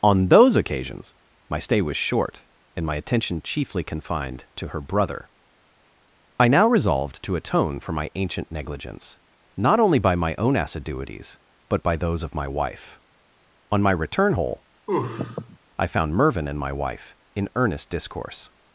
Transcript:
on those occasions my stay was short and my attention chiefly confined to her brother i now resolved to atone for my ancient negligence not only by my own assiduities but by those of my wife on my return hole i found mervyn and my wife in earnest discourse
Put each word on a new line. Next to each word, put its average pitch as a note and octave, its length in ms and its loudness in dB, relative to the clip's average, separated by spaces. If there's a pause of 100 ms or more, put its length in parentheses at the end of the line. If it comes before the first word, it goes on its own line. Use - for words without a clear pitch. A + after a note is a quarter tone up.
on F#2+ 260 4
those A3 260 8
occasions C2 580 -2 (340)
my D2+ 120 -2
stay A2 200 2
was D#2 160 0
short - 460 -2 (340)
and E2 120 -2
my D2+ 80 -2
attention E2+ 480 -2
chiefly A2 400 -4
confined D2 640 -6 (100)
to - 140 -8
her D#2 120 -6
brother E2 480 -2 (1080)
i B2 80 6
now D#3+ 200 6
resolved F2 540 2
to F#2+ 140 -2
atone D#2+ 440 0
for - 120 -8
my D2+ 240 -2
ancient F#2+ 360 -4
negligence C#2+ 680 -10 (360)
not C#3+ 240 2
only F#3 200 6
by F#2 160 4
my E2+ 240 0
own B2+ 160 2
assiduities C2+ 800 -6 (320)
but G2+ 140 0
by E2+ 140 0
those E2 260 -2
of D#2+ 100 -8
my C#2+ 140 -4
wife C#2 520 -6 (720)
on G2+ 120 2
my G2 80 4
return F#2 420 2
hole E2 320 -2 (1120)
i F#2+ 80 0
found D#2+ 300 -2
mervyn A2 320 2
and D2 100 -6
my C#2 160 -4
wife C#2 420 -6 (200)
in G2 200 -2
earnest A2 360 0
discourse - 580 -8 (260)